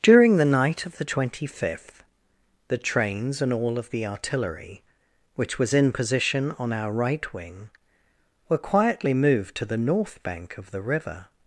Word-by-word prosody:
During 230 -2 +10
the 150 - +5
night 140 +5 +2
of 175 - -16
the 160 - -4
twenty 135 0 -4
fifth - - -6 0.6
the - - 0
trains 115 +8 -1
and 130 -3 +1
all 120 0 -1
of 120 0 -7
the 115 -2 -4
artillery, 100 0 -6 0.5
which - - -4
was - - +1
in 140 -2 +5
position 130 +4 0
on 125 -2 -4
our 110 -2 -4
right 125 +7 -2
wing, 95 +4 -13 0.8
were 160 -3 0
quietly 200 - +2
moved 130 -8 +2
to - - -4
the 110 - -4
north 175 - -1
bank 90 -1 -9
of 95 - -17
the 95 -1 -8
river. 155 +8 -5
130 Hz, 170 wpm, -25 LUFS, 110-150 Hz, 0.8 s, During